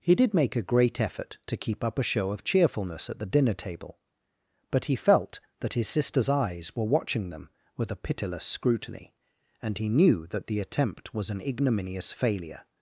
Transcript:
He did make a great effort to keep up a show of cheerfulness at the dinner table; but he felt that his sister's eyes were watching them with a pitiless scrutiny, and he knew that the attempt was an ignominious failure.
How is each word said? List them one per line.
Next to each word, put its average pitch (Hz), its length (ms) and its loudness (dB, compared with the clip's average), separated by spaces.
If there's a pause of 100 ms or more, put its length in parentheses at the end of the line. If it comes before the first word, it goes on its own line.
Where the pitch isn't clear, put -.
He 175 120 6
did 240 180 4
make 156 220 4
a 117 80 0
great 123 360 4
effort - 460 -4
to - 100 -2
keep - 280 -4
up 117 160 -2
a 131 40 0
show 98 280 0
of 104 120 -6
cheerfulness 98 640 0
at - 120 -8
the 110 60 -4
dinner 123 280 4
table; 87 460 -8 (720)
but 135 140 0
he 139 100 2
felt 117 440 2 (200)
that - 140 -4
his 117 140 0
sister's 139 400 0
eyes 107 480 -2
were 110 140 -2
watching 113 400 -2
them 78 220 -12 (260)
with 113 140 -2
a 95 100 -8
pitiless - 460 -4
scrutiny, - 680 -2 (480)
and 107 180 -4
he 110 100 -2
knew 110 400 4
that - 180 -6
the 104 140 -2
attempt - 540 -4
was 104 160 -4
an 98 100 -4
ignominious 110 720 -2
failure. 90 520 -4 (180)